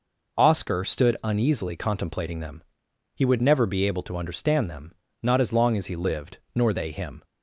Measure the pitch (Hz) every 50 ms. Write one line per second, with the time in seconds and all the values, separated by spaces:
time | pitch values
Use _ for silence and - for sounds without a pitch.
0 | _ _ _ _ _ _ _ - 123 151 156 - - - 95 90 95 - - -
1 | 127 120 117 - - 110 104 104 113 147 147 - 95 87 87 - - 110 104 95
2 | 95 82 - 95 85 78 85 82 80 76 67 78 _ _ _ _ _ _ _ _
3 | _ _ _ - 139 123 127 117 120 135 151 139 120 98 95 95 95 101 92 92
4 | 90 - 87 87 85 85 - - - 151 151 151 113 87 78 71 71 80 - _
5 | _ _ _ _ - 120 123 131 127 101 113 113 117 120 113 101 92 - 90 82
6 | 90 90 80 76 73 - - - _ _ _ 120 120 113 95 90 80 80 80 -
7 | 90 76 64 - _ _ _ _